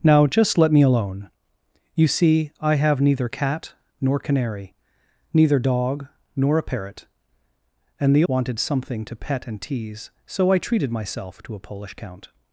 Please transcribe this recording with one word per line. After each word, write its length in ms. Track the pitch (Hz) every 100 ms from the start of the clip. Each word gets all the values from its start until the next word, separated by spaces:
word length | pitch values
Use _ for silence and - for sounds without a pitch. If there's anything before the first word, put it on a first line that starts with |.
Now, 220 | 156 147
just 320 | 147 - 220 -
let 140 | 156
me 100 | 151
alone. 480 | 139 123 98 95 101 _ _ _ _ _ _
You 140 | - 156
see, 420 | - 160 156 151 _
I 160 | 156
have 240 | 147 151 135
neither 300 | 143 131 123
cat 440 | - 135 156 - _ _ _
nor 180 | 131 139
canary, 560 | - 139 120 104 98 _ _ _ _ _ _
neither 280 | 160 156 143
dog 480 | 131 123 123 143 139 _ _
nor 220 | - 139 156
a 60 |
parrot, 420 | - 117 98 - _ _ _ _ _ _ _ _ _ _
and 160 | 139
the 100 | 143 156
wanted 320 | 131 127 113
something 460 | - 139 - 113
to 120 | 107 113
pet 300 | - 131 -
and 140 | 107
tease 500 | - 131 110 107 - _
so 260 | _ - 185
I 80 | 185
treated 340 | - 226 135
myself 500 | 113 104 - 95 -
to 120 | -
a 40 | 104
Polish 360 | - 101 101
Count." 340 | - 101 90 - _ _